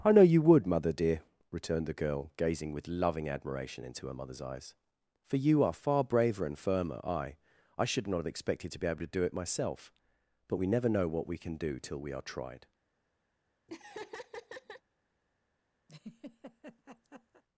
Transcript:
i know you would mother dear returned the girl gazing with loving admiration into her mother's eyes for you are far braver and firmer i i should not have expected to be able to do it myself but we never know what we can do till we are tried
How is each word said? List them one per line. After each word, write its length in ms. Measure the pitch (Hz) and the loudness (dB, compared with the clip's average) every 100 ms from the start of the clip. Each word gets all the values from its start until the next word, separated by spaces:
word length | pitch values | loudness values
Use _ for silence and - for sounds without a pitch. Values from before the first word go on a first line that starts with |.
i 80 | 214 | 8
know 100 | 214 | 10
you 200 | 180 165 | 10 10
would 240 | 156 160 | 10 8
mother 260 | 92 85 82 | 8 0 0
dear 300 | 78 82 80 - _ _ | 2 0 0 -6 _ _
returned 340 | 85 - 80 | -10 -4 -2
the 80 | 78 | -2
girl 380 | 76 78 71 71 | -4 -2 -4 -8
gazing 360 | - 82 76 76 | -4 -2 -2 -6
with 160 | 73 73 | -8 -8
loving 420 | 87 87 80 78 | -2 -2 -2 -6
admiration 560 | 69 71 67 65 - | -6 -6 -8 -10 -12
into 220 | 62 62 67 | -14 -12 -12
her 80 | |
mother's 260 | 64 65 64 | -10 -12 -10
eyes 320 | 65 64 - _ _ _ _ _ | -12 -12 -14 _ _ _ _ _
for 160 | _ 139 | _ -2
you 240 | 143 151 | 2 4
are 120 | 107 | 2
far 300 | - - 143 | 0 -2 0
braver 400 | 131 120 117 101 | 2 2 2 0
and 140 | 78 73 | -6 -4
firmer 420 | - 95 85 65 | -2 -2 -2 -6
i 340 | - 85 67 - _ _ _ - | -6 -6 -6 -12 _ _ _ -6
i 80 | |
should 220 | 117 - 101 | -4 -4 -2
not 100 | 90 | -4
have 100 | 80 | -4
expected 440 | - - 80 87 | -6 -6 -6 -8
to 80 | 73 | -6
be 80 | 87 | -4
able 140 | 80 | -4
to 60 | 82 | -6
do 140 | 92 | -2
it 120 | 90 | -2
myself 600 | 92 87 - 117 65 - _ _ _ _ _ _ | -4 -6 -4 -6 -6 -16 _ _ _ _ _ _
but 100 | 92 | -2
we 100 | 92 | 0
never 220 | 120 120 | 0 2
know 220 | 104 87 | 0 0
what 180 | 82 - | -4 -6
we 100 | 85 | -8
can 200 | 87 80 | -8 -6
do 220 | 80 65 | -6 -6
till 180 | - 73 | -10 -10
we 160 | 71 | -8
are 80 | 67 | -10
tried 460 | - - 64 64 - _ _ _ _ _ _ _ _ _ _ 960 855 762 - 453 - 453 440 523 - 392 _ _ _ _ _ _ _ _ _ _ _ 151 - - 285 _ - _ 294 _ - 240 _ 262 _ _ _ | -10 -12 -12 -16 -20 _ _ _ _ _ _ _ _ _ _ -20 -18 -16 -14 -16 -16 -18 _ -20 -18 -20 _ _ _ _ _ _ _ _ _ _ _ -20 -20 -18 -20 _ -20 _ -20 _ -20 -20 _ -20 _ _ _